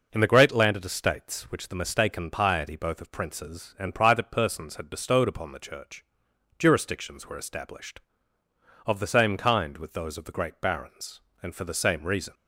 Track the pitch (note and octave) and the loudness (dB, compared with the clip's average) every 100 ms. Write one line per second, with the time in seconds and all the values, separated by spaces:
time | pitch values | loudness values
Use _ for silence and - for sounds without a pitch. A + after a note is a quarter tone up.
0 | _ A2 G#2+ A#2+ C3+ A#2+ G#2+ G2+ F2+ - | _ 0 6 8 8 6 4 2 -6 -2
1 | F#2+ D#2+ - - - - - F2+ E2+ - | -2 -2 -8 -12 -10 -12 -8 -6 -2 0
2 | G#2+ - E2 - G2+ F2 D2+ D#2+ E2 E2 | 0 0 -8 0 2 2 -2 -6 -6 -6
3 | F2 - F2 - D#2 E2+ - - F#2+ - | -12 -8 -8 -8 -12 -14 -16 -10 -10 4
4 | A2+ A#2 - - A2 - D#2 - D#2 - | 6 6 0 -2 -2 -4 -12 -14 -12 -12
5 | - B2+ A2+ E2+ D#2 C2+ - C#2+ C2 - | 0 2 2 -2 -12 -12 -12 -14 -14 -20
6 | _ _ _ _ _ _ E3 C3 - - | _ _ _ _ _ _ 4 4 2 -8
7 | - C#2+ - D2 - - C2 - - - | -8 -14 -14 -12 -10 -10 -10 -14 -16 -18
8 | _ _ _ _ _ _ _ _ - G2 | _ _ _ _ _ _ _ _ -4 -2
9 | G2+ B2 A2 F#2+ B2 A2+ D#2 D2 D#2 F#2 | 2 4 4 2 2 2 0 -8 -10 -8
10 | D#2+ D#2 D#2+ - E2 _ F#2+ D#2 - _ | -8 -10 -10 -6 -6 _ -2 -2 -8 _
11 | - - _ _ F#2 - E2+ E2 G#2+ D#2+ | -16 -16 _ _ -12 -10 -8 -2 0 0
12 | D#2+ G2 - _ | -2 -4 -4 _